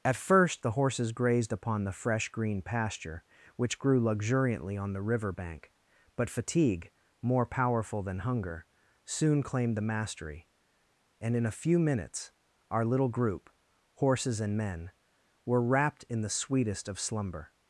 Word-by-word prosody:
At 130 +1 +3
first 180 +5 +5
the 120 - +1
horses 125 -3 +1
grazed 120 -1 +2
upon 110 0 -2
the 95 - -3
fresh 110 +1 -1
green 105 -3 -3
pasture 95 -6 -4 0.3
which 120 -1 -1
grew 135 -3 +4
luxuriantly 110 -1 +1
on 100 0 -4
the 95 - -5
river 110 -1 0
bank, 85 -5 -11 0.4
but - - -1
fatigue, 120 - +1 0.3
more 125 +1 +3
powerful 115 -5 0
than 95 -1 -6
hunger, 95 -7 -4 0.4
soon 150 -2 +3
claimed 120 -1 -1
the 105 - -2
mastery, 100 -8 -5 0.7
and 115 +2 -1
in 120 0 +1
a 110 -4 -3
few 170 +2 +3
minutes 150 -8 -1 0.4
our 115 +1 +1
little 130 +3 +3
group, 115 -6 -2 0.4
horses 130 -4 +2
and 105 -1 -1
men, 95 -4 -5 0.5
were 120 0 +3
wrapped 135 +4 +2
in 115 -2 -2
the 105 -2 -4
sweetest 120 -6 0
of 100 -1 -7
slumber. 105 -6 -4
115 Hz, 155 wpm, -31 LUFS, 100-125 Hz, 0.7 s, first